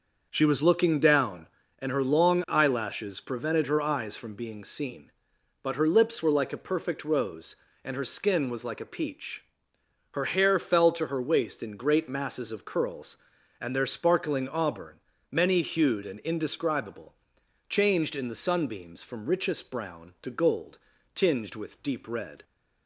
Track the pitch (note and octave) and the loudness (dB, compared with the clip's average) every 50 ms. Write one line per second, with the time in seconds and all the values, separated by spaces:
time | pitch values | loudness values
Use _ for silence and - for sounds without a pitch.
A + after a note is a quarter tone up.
0 | _ _ _ _ _ _ - - D#3 D3+ C#3+ - C#3+ F3 F3 E3+ F3+ E3 D#3+ C#3+ | _ _ _ _ _ _ 0 2 4 4 4 4 4 4 4 4 4 2 4 6
1 | C#3 D3+ D3 C#3+ C3 G#2+ F#2 E2+ D#2+ _ _ _ _ _ _ _ C3+ C3 B2 C#3 | 6 6 6 6 4 0 -4 -12 -16 _ _ _ _ _ _ _ -6 -2 0 0
2 | C3+ B2+ C#3+ D#3+ E3+ F3+ F3+ F3 E3+ - D#3 D3+ D3+ C#3+ B2+ A#2 A2 G2+ - - | 2 2 4 6 6 6 4 2 0 0 2 4 4 4 2 0 -2 -4 -6 -6
3 | A2+ G2+ F#2+ - - - C3+ A#2+ B2+ D#3 D#3+ D#3+ D3 B2+ D3+ D3+ D3 D3+ D3+ B2+ | -8 -6 -8 -10 -6 -6 -6 -4 -2 0 0 0 2 2 0 0 0 0 -2 -2
4 | A2+ G#2+ - - - A2 G#2 G2 A#2+ A2+ A2 G#2 G2+ - - - D3 B2 A#2 - | -2 -4 -6 -6 -8 -10 -8 -8 -8 -8 -8 -6 -2 -2 0 0 -2 -4 -8 -14
5 | - _ _ _ _ _ _ _ _ _ _ _ _ C3 B2+ B2+ D#3 D#3 F3 A3 | -20 _ _ _ _ _ _ _ _ _ _ _ _ -4 0 2 2 2 4 2
6 | D3+ D3+ - - - D#3+ D3 C#3+ C#3 - - A#2 - - F#3 E3 E3 F3+ D#3 - | 2 2 0 0 0 2 2 2 0 -2 -4 -12 -6 -4 -4 -2 -2 -4 -6 -4
7 | - D3+ D#3 C#3 A#2 F#2+ E2 E2 D#2+ - - _ _ _ _ _ _ C3+ C3 C3+ | -2 0 0 0 0 -2 -6 -10 -12 -12 -12 _ _ _ _ _ _ -8 -6 -4
8 | C3+ - - - - G3+ F#3+ E3 C#3 B2 A#2+ A2+ A#2 A#2+ A2+ - A2 - - - | -2 -2 -2 0 0 2 2 2 0 -2 -4 -6 -6 -8 -6 -8 -10 -10 -6 -6
9 | D#3+ A2 F#2+ _ - - - - _ _ _ _ _ _ _ _ _ _ _ _ | -6 -6 -6 _ -10 -10 -10 -12 _ _ _ _ _ _ _ _ _ _ _ _
10 | _ _ - C#3 C3+ - - F#3 G3 G3 G3 F3+ - - F3+ E3+ E3+ E3+ E3 - | _ _ -6 -6 -4 0 2 4 4 4 4 2 2 2 4 6 6 6 4 2
11 | D#3+ A#2 C#3 C3 B2 C3+ E3 D3 A#2+ G2+ - - B2 G#2+ G#2 G2+ B2 D3 D3 D#3+ | -4 -2 -2 -2 0 2 2 2 2 0 -6 -8 -8 -10 -8 -2 2 2 2 2
12 | D#3 - C3 C#3 C#3+ B2+ - - A#2+ G2+ A2 G2 - - - F3+ C3+ G#2 E2+ D2+ | 2 -2 -6 -4 -4 -4 -4 -4 -4 -6 -6 -8 -10 -4 -2 -2 -2 -2 -4 -8
13 | D2+ - - _ _ _ _ _ _ _ _ _ A#2 B2 B2+ C3+ C3+ B2+ - - | -8 -8 -10 _ _ _ _ _ _ _ _ _ -6 -2 0 0 2 0 0 2
14 | - E3+ E3+ E3 E3 D#3 C#3+ C3+ C3 C3 D3+ E3 E3 D3+ A#2+ G2+ F2 D#2 D#2 _ | 4 4 4 4 4 0 -2 -2 -2 -2 -2 0 0 0 -2 -4 -12 -14 -16 _
15 | _ _ _ _ _ _ - D#3 F3+ F#3 F#3 F3+ D#3 - - D#3+ D#3 C#3 A2+ G2+ | _ _ _ _ _ _ 0 0 2 4 2 2 0 0 2 2 4 4 2 0
16 | G2 G2 F#2+ G#2+ - D#3 E3+ E3 D#3 C#3+ - - - D#3+ D#3 C#3+ A2+ G2 - - | -4 -8 -10 -8 -4 -4 -2 -2 0 -2 -2 0 0 -2 0 -2 -4 -6 -14 -16
17 | D#2 - _ _ _ _ _ _ _ _ _ _ _ _ - - G3+ G#3 F#3+ E3+ | -20 -20 _ _ _ _ _ _ _ _ _ _ _ _ 0 2 4 4 4 2
18 | D#3 C#3 - C#3 B2+ A#2+ A#2 - - F3+ F3+ F3 D#3 A#2 A2 F#2+ F2 E2+ E2+ - | 0 0 -2 -4 -6 -4 0 0 2 2 2 0 0 -2 -4 -10 -12 -14 -14 -14
19 | - - B2+ A2+ G#2+ B2+ F3+ F#3 - G3 F3 - - - - A#2+ G#2+ F#2 E2+ E2 | -12 -10 -10 -8 -2 -2 -2 0 0 -2 -2 -4 -6 -6 -6 -6 -6 -6 -10 -16
20 | E2 F2+ _ _ - C3 A#2 - E3 D#3+ A#2 F2+ D#2 - - _ _ _ _ _ | -18 -20 _ _ -12 -10 -2 2 2 2 2 2 -4 -12 -20 _ _ _ _ _
21 | _ _ _ - F#3+ F3 C#3+ A#2+ G#2+ G2 - A2 G2+ - - _ - C#3+ C3 - | _ _ _ 2 2 2 2 0 -2 -6 -8 -8 -8 -10 -12 _ -4 -4 -4 -4
22 | - A2+ A#2 A#2 G2+ D#2 D2 D2 - _ _ _ _ _ _ _ _ | -6 -8 -6 -6 -8 -10 -14 -20 -20 _ _ _ _ _ _ _ _